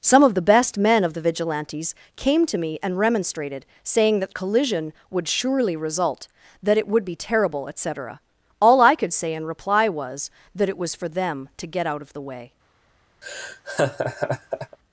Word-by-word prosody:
Some 265 +2 +8
of 270 -5 +6
the 185 - 0
best 210 +4 +5
men 220 +1 +5
of 170 -2 -1
the 165 - -7
"Vigilantes" 160 -1 -3 0.2
came 315 +5 +2
to - - -2
me 160 -2 -5
and 185 -2 -3
remonstrated, 170 - -1 0.2
saying 215 -2 +3
that 190 - -6
collision 190 - -1 0.2
would 180 -3 -3
surely 250 - +1
result; 160 +3 -3 0.3
that 210 +2 +3
it 215 -1 +1
would 225 +2 +2
be 175 -3 -8
terrible, 185 - -1
et 145 - -12
cetera. 140 -7 -7 0.4
All 240 +5 +8
I 240 +4 +9
could 175 - -3
say 165 0 -2
in 160 0 -7
reply 200 +7 +1
was, 140 -5 -7 0.2
that 200 0 0
it 195 - -5
was 175 -3 -4
for 175 - -7
them 160 -6 -4
to 175 - -9
get 170 +1 -4
out 150 -2 -4
of 145 - -18
the 145 - -11
way. 125 -3 -13
180 Hz, 175 wpm, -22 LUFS, 155-215 Hz, 0.4 s, I